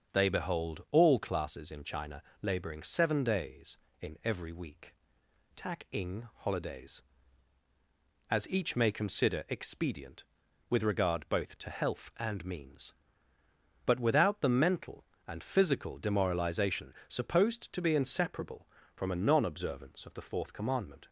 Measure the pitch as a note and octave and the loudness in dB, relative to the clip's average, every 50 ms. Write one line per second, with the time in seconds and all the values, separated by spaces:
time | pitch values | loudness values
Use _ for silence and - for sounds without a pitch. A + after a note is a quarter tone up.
0 | _ _ - G2 G2 F#2+ E2+ F2 - G2 F2+ E2 E2 E2 D#2 - - _ - D#3 | _ _ 2 4 4 4 4 2 2 2 0 0 0 -2 -4 -8 -8 _ 6 6
1 | F3 E3 C#3 A2 - - F#2 D#2+ D2+ D2 - E2 D2+ - D#2 D2 C#2+ - - D2+ | 8 8 6 4 2 -2 0 0 0 -2 -6 -10 -8 -8 -10 -10 -8 -6 -6 -6
2 | D2+ D2+ D2 C#2 - - _ _ - G#2 F#2+ F#2 F2+ E2+ D2+ D#2 E2+ - - - | -6 -6 -10 -12 -14 -18 _ _ -2 -2 -2 -2 -2 -6 -8 -6 -6 -4 0 0
3 | E3+ D3 D#3 D3 C3 A#2 G#2+ F#2+ D2+ C2+ - - - - - _ _ _ _ _ | 2 2 2 2 2 2 2 0 0 -4 -10 -14 -12 -12 -12 _ _ _ _ _
4 | - D#2+ D#2 - - A#2+ G#2+ F2 E2+ E2 E2+ E2+ F2 D#2 D2 _ - - _ _ | -10 -10 -10 -4 -2 -2 -2 -2 -4 -8 -8 -8 -10 -10 -12 _ -20 -20 _ _
5 | _ _ _ _ _ _ _ _ _ _ _ - - G3 E3+ - - _ - A2+ | _ _ _ _ _ _ _ _ _ _ _ -10 -8 -8 -8 -8 -10 _ -4 -4
6 | F#2 F2+ F#2 A2 A#2+ A2+ _ - - A2 G2 F2+ D#2+ E2 C#2 C2 B1+ C2+ - - | -4 -2 -6 -6 -8 -12 _ -4 -2 0 0 0 -2 -6 -10 -10 -12 -12 -12 -12
7 | _ _ _ _ _ _ _ _ _ _ _ _ _ _ _ _ _ _ _ _ | _ _ _ _ _ _ _ _ _ _ _ _ _ _ _ _ _ _ _ _
8 | _ _ _ _ _ _ B2 G#2+ - - F#3+ F#3+ E3+ - - B2 A#2+ A2 - - | _ _ _ _ _ _ -2 -2 0 0 -2 -2 -2 0 0 2 2 2 2 0
9 | G#2+ G2+ - - B2+ A2 F#2 D#2 - - C3 - - - - _ E3+ C#3+ F#2 C#2+ | -4 -2 2 2 2 2 2 0 -4 -6 -6 -6 -4 -6 -4 _ -2 -2 -2 -4
10 | C2+ C2 - - - _ _ _ _ _ _ _ _ _ A#2+ A2+ G#2+ G#2+ F#2+ - | -10 -14 -16 -20 -20 _ _ _ _ _ _ _ _ _ 0 2 2 2 2 4
11 | G2 F2 E2+ D#2+ - _ G#2+ F2+ E2 - - _ - - - - D#3 C3+ F#2+ - | 4 4 2 0 0 _ 0 0 0 -2 -10 _ -12 -10 -4 -2 -2 -2 -2 -4
12 | - - _ - A#2 A2 G#2 F#2 F2 F#2 F#2 D2+ C2+ C2+ C2+ - - - _ _ | -10 -18 _ -6 -4 -4 -4 -4 -4 -6 -6 -6 -8 -14 -14 -12 -12 -12 _ _
13 | _ _ _ _ _ _ _ _ _ _ _ _ _ _ _ _ _ - B2 B2+ | _ _ _ _ _ _ _ _ _ _ _ _ _ _ _ _ _ 0 2 4
14 | A#2+ A2+ A2 C#3+ E3+ G3 G#3 _ - C3 B2 B2 C#3+ F3+ F#3 - - - - - | 2 2 4 4 4 4 2 _ 2 4 4 4 4 2 2 0 -4 -12 -14 -14
15 | _ _ _ _ _ - E2 E2 - - - F#3+ G3 E3 - - - D#2+ C#2 C#2+ | _ _ _ _ _ -10 -10 -10 -10 0 2 4 4 4 2 0 0 -8 -8 -2
16 | F2+ G#2 G2+ G2+ F#2+ F#2 F2 F2 F2 E2+ E2+ - G2+ G2+ - - - C2+ - - | -2 2 4 4 4 4 2 2 2 2 2 2 0 0 0 -4 -8 -12 -18 -20
17 | - _ - - B2 - - F3 G3 A#3 A3+ - - - - - E3+ E3 D#3 D3 | -12 _ -4 -4 -4 2 4 4 4 4 2 -6 -10 -10 -8 -2 0 2 2 4
18 | C3 - - - F3+ - - - F#2 - - - - _ _ - - _ _ - | 2 2 0 0 0 -2 -4 -8 -8 -8 -10 -14 -14 _ _ -20 -20 _ _ -4
19 | F#2+ F#2+ F#2 F2 G2 B2+ D#3 D3+ A#2 F2+ D2+ - F2+ E2 C#2+ C#2 C2+ C#2+ - - | -2 -2 0 2 2 4 4 4 2 0 -2 -2 -4 -4 -4 -6 -12 -16 -14 -14
20 | - - - - - - - F2+ D#2+ - - - G#2 A#2+ C3+ B2 G2+ C#2+ C#2+ C#2+ | -14 -12 -12 -12 -10 -4 -4 -4 -4 -4 -6 -4 -2 -2 -2 -2 -4 -6 -14 -18
21 | - - | -20 -20